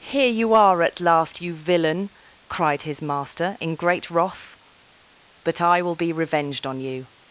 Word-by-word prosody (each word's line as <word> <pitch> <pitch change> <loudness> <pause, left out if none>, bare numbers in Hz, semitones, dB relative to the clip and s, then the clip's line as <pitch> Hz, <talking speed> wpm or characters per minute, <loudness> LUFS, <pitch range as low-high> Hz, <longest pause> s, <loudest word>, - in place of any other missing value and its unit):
'Here 270 -3 +2
you 225 0 +2
are 195 -5 +7
at 170 - +1
last, 165 -2 +2
you 175 -1 -6
villain!' 170 +3 0 0.4
cried 150 -5 0
his 150 -1 -8
master 150 +6 -4
in 165 0 -3
great 175 +2 -1
wrath. 170 +2 -2 0.9
'But 165 +1 -2
I 175 +1 +4
will 175 -1 -3
be 170 0 -2
revenged 150 -4 -3
on 130 -1 -6
you. 130 -1 -8
170 Hz, 165 wpm, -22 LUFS, 155-180 Hz, 0.9 s, are